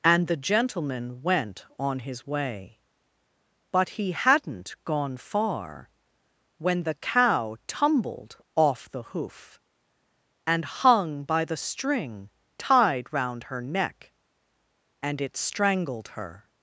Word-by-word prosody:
And 170 +1 +6
the 170 - 0
gentleman 140 - -1
went 150 - 0
on 135 0 -2
his 125 -1 -9
way, 135 -10 -5 0.9
but 185 +3 +1
he 190 -3 -2
hadn't 255 - +3
gone 145 -4 -2
far 125 - -4 0.7
when 180 +1 0
the 160 -2 -2
cow 170 - +3
tumbled 290 -5 0 0.2
off 150 -6 +3
the 120 -3 -10
hoof, - - -9 0.9
and 165 0 +2
hung 175 - +4
by 160 +3 +1
the 160 -1 -4
string 135 - -3 0.3
tied 210 - +4
round 125 -5 -3
her 125 -2 -6
neck, 160 +9 -3 0.9
and 145 0 -3
it 140 -2 -4
strangled 185 - 0
her. 95 -2 -12
145 Hz, 115 wpm, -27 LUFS, 125-185 Hz, 0.9 s, And